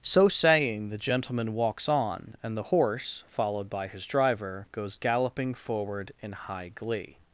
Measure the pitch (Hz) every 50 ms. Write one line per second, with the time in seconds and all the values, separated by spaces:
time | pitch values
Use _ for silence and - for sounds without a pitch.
0 | - - - 185 196 202 - - - 160 160 156 147 120 110 104 107 104 107 104
1 | - 127 123 127 123 - 123 120 113 110 110 113 117 110 107 - - - 151 143
2 | 117 104 90 - - 113 110 _ - 113 110 110 104 - 185 175 139 107 107 131
3 | - - - - - _ - - 113 104 104 104 98 101 - 98 95 95 101 98
4 | - - - 139 135 131 120 107 104 95 92 98 98 _ - 110 104 98 - -
5 | - 120 117 123 127 123 - - 131 131 123 - - - 117 107 104 98 101 101
6 | 98 - - _ - 107 98 - - - 98 92 90 87 - - 107 113 117 101
7 | 90 - - - _ _